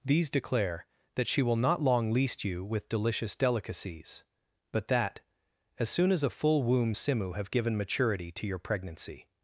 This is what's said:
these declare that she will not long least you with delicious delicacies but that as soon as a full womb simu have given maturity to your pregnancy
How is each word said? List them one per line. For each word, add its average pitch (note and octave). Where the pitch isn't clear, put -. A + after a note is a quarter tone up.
these D3+
declare G2+
that A#2+
she -
will A#2+
not C#3
long B2
least B2+
you F#2
with G#2
delicious A2
delicacies F#2+
but A2
that A#2+
as A#2
soon F#3
as D#3+
a C3
full D3+
womb A#2+
simu G#2
have G2+
given A2+
maturity G2+
to -
your F#2+
pregnancy F2+